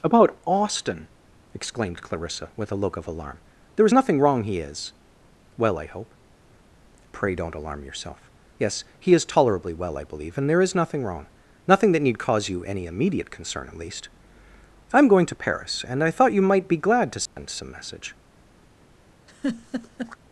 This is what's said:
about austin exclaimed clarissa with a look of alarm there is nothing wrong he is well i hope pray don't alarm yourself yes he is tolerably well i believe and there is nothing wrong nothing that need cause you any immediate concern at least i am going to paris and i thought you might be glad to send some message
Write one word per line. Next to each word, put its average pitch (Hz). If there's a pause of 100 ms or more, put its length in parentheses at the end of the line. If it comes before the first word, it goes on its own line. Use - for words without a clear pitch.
about -
austin 160 (440)
exclaimed 92
clarissa 82
with 104
a 101
look 98
of 82
alarm 78 (380)
there 220
is 214
nothing 226
wrong 135
he 98
is 73 (640)
well 107
i 78
hope - (960)
pray 95
don't 82
alarm 76
yourself - (280)
yes - (120)
he -
is 160
tolerably 101
well 80
i 71
believe 78
and 139
there 165
is 185
nothing 160
wrong 87 (400)
nothing 190
that 160
need 123
cause 107
you 90
any 95
immediate 90
concern -
at 85
least - (840)
i 254
am 285
going 185
to -
paris -
and 131
i 160
thought 254
you 202
might 190
be 170
glad 190
to -
send -
some -
message - (2250)